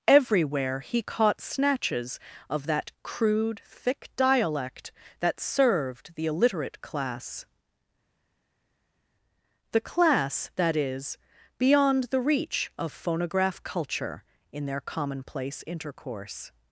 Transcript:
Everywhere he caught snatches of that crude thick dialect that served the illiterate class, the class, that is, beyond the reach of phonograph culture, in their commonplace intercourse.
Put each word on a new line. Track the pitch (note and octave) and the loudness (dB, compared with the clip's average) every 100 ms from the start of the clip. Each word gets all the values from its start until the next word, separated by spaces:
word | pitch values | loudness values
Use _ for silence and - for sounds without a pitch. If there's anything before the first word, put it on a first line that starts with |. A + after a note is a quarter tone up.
| - | 8
Everywhere | C#4 C4 G3 D3 C#3+ C3 C3+ | 6 8 2 2 0 -2 -4
he | - A#3+ | -2 -2
caught | - - G#3+ - | -2 2 2 2
snatches | - - C#4+ C4+ - B2 A#2+ - - - - | -6 -2 0 0 -2 -2 -4 -10 -16 -20 -6
of | D3 | -4
that | C#3+ D3+ - _ | 0 -2 -4 _
crude | - - A3 G#3+ A3 A3 | -14 0 2 2 0 -4
thick | - - B3 C#4 - - | -12 -4 -4 -4 -8 0
dialect | C4 C4 F3 D3+ B2+ - - _ - _ | 2 4 2 0 -4 -10 -20 _ -20 _
that | F3 - | -2 -2
served | - - C4 F3+ C3 B2+ - E3 | -6 2 4 4 -2 -8 -14 -4
the | D#3+ | -2
illiterate | D#3 A#3+ F#3 C3 - | 2 2 2 -6 -8
class, | - D3 C3 B2 - - - _ _ _ _ _ _ _ _ _ _ _ _ _ _ _ _ _ _ _ _ _ _ | -6 -4 -4 -6 -10 -14 -16 _ _ _ _ _ _ _ _ _ _ _ _ _ _ _ _ _ _ _ _ _ _
the | A3+ | -2
class, | - - F4 A3 C3+ - - - | 0 2 4 4 2 -4 -6 0
that | E3+ D#3 | 2 2
is, | C3+ C3+ C#3 - _ _ _ _ | -2 -4 -8 -14 _ _ _ _
beyond | B3+ C#4+ C#4 C4+ | 4 4 4 2
the | A#3+ C4 | 0 0
reach | B3+ C#4+ - - - - | 2 0 0 -6 -8 -6
of | D#3+ | -6
phonograph | - - E3 E3+ F#3+ F#3+ - | -4 -2 -2 0 0 0 -2
culture, | - F3 D3+ - A2 D#2+ _ _ _ | -8 -6 -4 -6 -6 -8 _ _ _
in | D3 C#3+ | -8 -4
their | C#3 | -6
commonplace | - - C#3+ C#3 C3 C3+ C3 - - | -6 -4 -4 -4 -8 -6 -6 -8 -10
intercourse. | E3+ D3+ - C3 G#2+ G2 - - _ _ | -8 -8 -10 -10 -10 -10 -14 -16 _ _